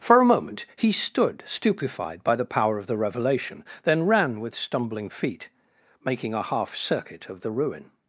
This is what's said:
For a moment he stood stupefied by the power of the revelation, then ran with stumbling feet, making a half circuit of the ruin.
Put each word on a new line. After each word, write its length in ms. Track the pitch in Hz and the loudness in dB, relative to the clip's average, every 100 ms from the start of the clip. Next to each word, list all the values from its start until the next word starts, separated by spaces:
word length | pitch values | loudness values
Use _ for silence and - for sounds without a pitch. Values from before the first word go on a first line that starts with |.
For 180 | - 240 | 8 8
a 60 | |
moment 400 | 247 214 - - - | 8 4 0 -12 -14
he 160 | - 226 | 0 0
stood 520 | 190 - - 165 - | 0 -2 0 0 0
stupefied 760 | - - 220 208 135 - 82 82 | -10 0 0 0 -4 -4 -8 -2
by 120 | - | 0
the 160 | 117 120 | 0 0
power 280 | - 110 107 | 2 2 0
of 80 | 98 | -2
the 100 | 110 | -2
revelation, 640 | 107 120 120 135 - - - - | -2 0 0 0 -2 -12 -18 -4
then 240 | - 160 170 | 0 2 4
ran 320 | 220 151 107 | 2 2 -2
with 160 | 113 | -8
stumbling 540 | - - 139 117 107 101 | -8 -4 -4 -2 -4 -8
feet, 400 | - 139 90 - _ _ _ _ _ | -6 -6 -6 -16 _ _ _ _ _
making 300 | - 123 113 | -4 -2 -2
a 80 | 110 | -4
half 340 | - 127 101 | -2 -2 -2
circuit 540 | - - 139 - 82 - | -6 -2 -2 -4 -16 -14
of 140 | 95 | -8
the 100 | 113 | -4
ruin. 400 | 113 147 76 - _ | -2 -2 -4 -14 _